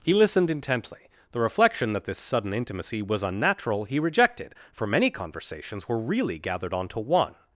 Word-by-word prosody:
He 170 - +4
listened 200 -4 +5
intently. 135 - -4 0.2
The 120 - -5
reflection 125 - +3
that 100 - -4
this - - -5
sudden 100 -1 -2
intimacy 110 -1 -4
was 105 0 -2
unnatural, 105 - 0
he 135 +8 -1
rejected, 235 +10 +3 0.2
for - - -4
many 260 - +4
conversations 100 - -9
were 115 -1 -1
really 165 - -2
gathered 90 +2 -5
onto 90 +4 -4
one. 110 - +2
115 Hz, 165 wpm, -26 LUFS, -, 0.2 s, listened